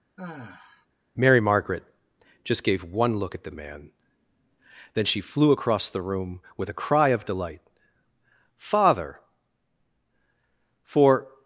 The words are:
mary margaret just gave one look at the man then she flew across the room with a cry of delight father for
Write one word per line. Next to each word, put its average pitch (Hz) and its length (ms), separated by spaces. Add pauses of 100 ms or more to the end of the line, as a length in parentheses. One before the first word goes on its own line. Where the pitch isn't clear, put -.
(1160)
mary 127 240
margaret 101 420 (640)
just - 180
gave 95 220
one 107 340
look 95 160
at - 80
the - 80
man 76 400 (1000)
then 107 140
she 104 140
flew 147 300
across 117 380
the 95 140
room 92 380 (160)
with 95 120
a - 140
cry 147 260
of 117 160
delight 87 380 (960)
father 127 640 (1600)
for 139 440 (160)